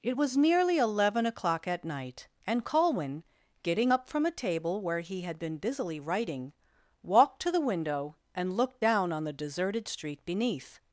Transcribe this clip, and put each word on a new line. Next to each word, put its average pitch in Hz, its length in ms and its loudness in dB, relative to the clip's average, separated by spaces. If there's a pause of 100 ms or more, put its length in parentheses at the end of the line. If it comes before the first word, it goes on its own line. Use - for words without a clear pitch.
It 240 140 -2
was 262 220 2
nearly 349 400 4
eleven 214 480 2
o'clock 185 420 -2
at 175 160 -2
night, 135 460 -8 (160)
and 226 180 0
Colwyn, 180 600 0 (400)
getting 214 280 2
up 254 180 2
from 302 200 0
a 339 40 0
table 175 520 -4
where 170 180 -2
he 180 220 -8
had 170 160 -6
been 160 180 -6
busily 185 420 -4
writing, 147 540 -4 (480)
walked 220 420 4
to 349 80 0
the 339 100 2
window 156 540 -2 (200)
and 185 180 -2
looked 247 300 -2
down 208 320 2
on 156 120 -2
the 151 80 -2
deserted 175 560 -4
street - 380 -8
beneath. 185 540 -4 (120)